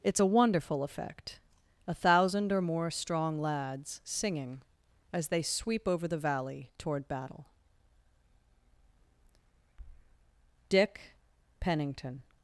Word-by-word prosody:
It's 200 +1 +3
a 200 - +8
wonderful 190 - +4
effect, 140 - -9 0.4
a 175 - -3
thousand 185 +4 +5
or 190 - +3
more 165 -1 -1
strong 160 -1 -2
lads 140 -2 -4
singing, 135 - -3 0.5
as 170 -4 -2
they 170 -1 +1
sweep 225 +6 -1
over 175 -1 0
the 170 - -2
valley 135 -3 -3
toward 145 -4 -5
battle." 140 +2 -8 3.2
Dick, 195 +1 +3 0.4
Pennington 140 -6 -3
160 Hz, 100 wpm, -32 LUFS, 140-185 Hz, 3.2 s, a